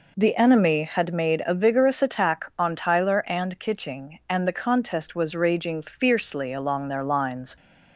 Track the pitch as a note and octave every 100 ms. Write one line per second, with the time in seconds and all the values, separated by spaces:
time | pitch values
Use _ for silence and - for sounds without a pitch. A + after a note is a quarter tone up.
0 | _ - G#3+ - A#3+ B3 F3 D3+ D#3 -
1 | E3+ E3+ D#3+ D#3+ - F3+ A3 A#3 C4+ C4
2 | C4+ - F3+ D#3+ - - F3 E3 - F3
3 | F#3+ G3 - F3+ F#3 F3+ - G#3+ - C3+
4 | C#3 D#3+ - F#3 F3+ F3+ A#3+ B3 A#3 E3
5 | - E3+ D#3+ E3 E3+ E3+ E3+ D#3+ - -
6 | B3+ A#3 - C#3+ C3 C3+ C#3 C#3 C#3 C#3
7 | C#3 C#3+ C3+ B2+ B2+ - _ _ _